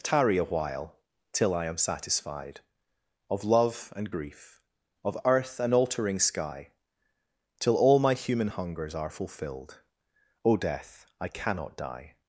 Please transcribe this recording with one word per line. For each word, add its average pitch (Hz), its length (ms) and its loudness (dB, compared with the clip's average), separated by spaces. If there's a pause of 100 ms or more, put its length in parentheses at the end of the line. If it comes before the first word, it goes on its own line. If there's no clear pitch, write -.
Tarry 127 360 4
a 87 60 2
while, 76 560 -4 (320)
till 101 220 2
I 85 120 -2
am 82 120 -6
satisfied 71 840 -6 (680)
Of 98 140 -2
love 113 520 2
and 104 160 -6
grief, - 520 -10 (440)
of 101 200 -2
earth 131 340 2
and 120 160 2
altering 117 440 2
sky; 73 520 -4 (880)
Till 117 180 2
all 135 220 8
my 135 160 4
human 117 340 -2
hungers 82 460 -6
are 78 180 -4
fulfilled, 67 720 -10 (600)
O 113 140 6
Death, 76 500 -6 (140)
I 90 80 -6
cannot - 480 -6
die! 65 380 -10 (140)